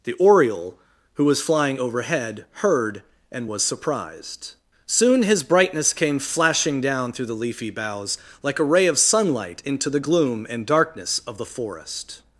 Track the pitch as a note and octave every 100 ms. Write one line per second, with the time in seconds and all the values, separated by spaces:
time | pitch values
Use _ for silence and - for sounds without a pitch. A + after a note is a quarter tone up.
0 | - A#2+ F#3+ G3 B2+ F#2+ E2+ - _ _
1 | _ - D3 C3+ - D#3 C#3+ C3+ B2 A#2+
2 | A2+ D#3+ A2+ G#2+ - - G#3 D3 A2 G2+
3 | _ _ _ B2+ A#2 G#2 - C3 - C3
4 | E2 D#2+ - - - _ _ _ - -
5 | A#3 C4 G#3 G#3 C3 F3+ F#3 D#3 D3 -
6 | D#3 C#3+ - E3 D#3+ D#3 D#3+ C#3 C3+ C3
7 | B2 A#2+ A#2 A2 A#2+ A2+ A2 G#2 G#2+ G2+
8 | G2+ - - - C#3 C#3 D3 F3 F3+ C#3+
9 | - A3 G3+ B2 F#2 F2 C#3+ C3+ C#3+ C#3+
10 | C#3 E3+ C#3 A2+ A2+ A#2 G#2+ D#3 D#3+ -
11 | F2+ - - G#2 A2 - A2 E2 - -
12 | - - _